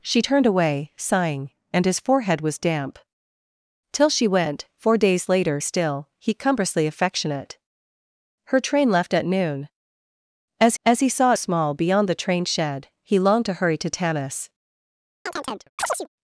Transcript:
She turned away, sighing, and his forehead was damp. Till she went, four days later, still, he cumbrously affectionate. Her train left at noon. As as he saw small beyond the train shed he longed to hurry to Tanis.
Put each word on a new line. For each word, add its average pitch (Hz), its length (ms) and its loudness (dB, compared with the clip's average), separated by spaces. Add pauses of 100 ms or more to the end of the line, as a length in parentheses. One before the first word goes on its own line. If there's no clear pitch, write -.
She - 200 0
turned 269 280 2
away, 156 500 0
sighing, 151 540 -2 (220)
and 180 120 0
his 185 140 0
forehead 208 420 0
was 151 160 -4
damp. 156 420 -4 (920)
Till 302 160 2
she 247 180 0
went, 170 400 -2 (100)
four 226 200 2
days 190 320 2
later, 175 320 0
still, 151 500 -4 (100)
he - 140 -2
cumbrously 202 540 0
affectionate. 151 720 -4 (880)
Her 262 160 2
train 285 300 2
left 175 220 2
at 160 120 2
noon. 156 440 -2 (920)
As 233 260 4
as 240 160 4
he 269 100 2
saw 254 260 2
small 160 400 -2
beyond 185 340 0
the 170 60 0
train 175 300 -2
shed 147 420 -4 (180)
he 196 140 2
longed 208 260 4
to 185 100 -4
hurry 165 220 0
to 156 140 -4
Tanis. 151 580 -4 (1800)